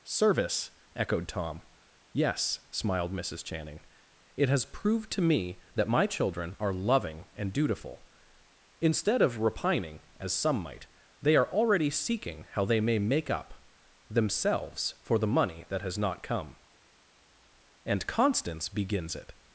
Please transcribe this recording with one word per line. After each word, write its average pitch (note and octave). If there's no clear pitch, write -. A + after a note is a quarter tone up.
"Service?" -
echoed F2+
Tom. E2
"Yes," -
smiled F#2
Missus F2
Channing. D#2
"It C#3
has C3
proved A3
to F#3+
me A2
that G2+
my C#3
children F2+
are F#2+
loving F#2
and G2+
dutiful. A2+
Instead G3+
of A#2+
repining, G#2+
as F#2+
some C#3+
might, C#2+
they D3+
are B2+
already G3
seeking F2+
how G2+
they A2
may A2+
make C3
up, -
themselves, A2
for A#2
the G#2
money G2
that F#2+
has F#2
not G2+
come. D#2+
And G#2
Constance G#2
begins F#2+
it." -